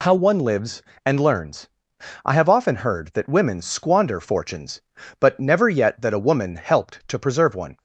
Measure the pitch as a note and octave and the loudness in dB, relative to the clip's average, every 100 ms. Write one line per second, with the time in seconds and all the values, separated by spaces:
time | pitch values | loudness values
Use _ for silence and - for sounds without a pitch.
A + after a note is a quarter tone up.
0 | F3+ F#3 F#3+ G3+ B2 G2+ A2 - _ - | 2 4 4 2 0 -2 -4 -14 _ -6
1 | C3+ C#3 D3 G#2+ D2+ D2 - _ _ _ | -2 2 2 0 -4 -16 -20 _ _ _
2 | - - - D3 D#3+ A3+ A#3 A#2 B2 F2 | -20 -6 0 2 4 4 2 -2 -2 -4
3 | D#2 - - E3 D#3 F#2 - - D#3 F#3+ | -4 -6 0 0 0 -4 -8 -8 0 0
4 | F3+ F2+ - F#2+ - F2 C#2 - _ _ | 0 -6 -2 -4 -4 -12 -12 -18 _ _
5 | - _ C3+ - C3+ F3 A#3 D3+ A2 - | -20 _ 2 2 0 2 2 2 2 0
6 | A2+ G#2 A2+ D3+ F#2 E2+ - D3 - - | -4 0 0 0 -2 -8 0 0 0 -18
7 | - B2+ C#3 B2+ D#3+ F#2+ D#2 C#2 | -10 -6 -4 0 0 0 -12 -12